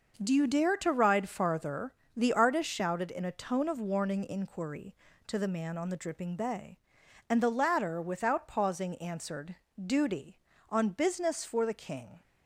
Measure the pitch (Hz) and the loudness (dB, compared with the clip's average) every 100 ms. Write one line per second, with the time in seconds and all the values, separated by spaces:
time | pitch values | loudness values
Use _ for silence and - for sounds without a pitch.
0 | _ - 208 277 285 285 330 392 349 262 | _ -6 2 4 4 4 2 2 2 6
1 | 214 202 190 - 180 160 156 143 254 _ | 6 6 0 -2 0 0 -2 -6 -8 _
2 | _ - 240 - 233 302 320 - 180 175 | _ 0 2 6 4 4 -2 -2 -2 0
3 | 175 - 180 - - 254 311 285 208 196 | -4 -4 -6 -6 -4 -2 0 -2 -2 0
4 | 196 196 202 190 196 - 156 147 196 _ | 0 -2 -4 -6 -6 -6 -8 -8 -14 _
5 | - _ - 214 196 175 165 170 175 180 | -20 _ -6 -2 -2 -2 -4 -4 -6 -6
6 | 170 156 180 175 233 202 - 180 _ _ | -6 -6 -6 -4 -4 -4 -10 -20 _ _
7 | _ - _ 233 233 233 294 339 190 165 | _ -20 _ 4 4 2 2 2 0 -2
8 | 170 180 226 294 - - 196 175 180 175 | -4 -2 0 0 0 0 0 0 -6 -6
9 | 175 165 - 151 160 180 _ - 185 277 | -8 -8 -8 -10 -10 -16 _ -12 0 2
10 | 285 175 - - _ _ _ 220 220 180 | 2 -2 -8 -20 _ _ _ 0 0 2
11 | 349 359 339 - - 226 226 220 - 135 | 0 2 -2 -2 -4 -2 -2 -4 -10 -12
12 | 113 170 _ _ | -12 -20 _ _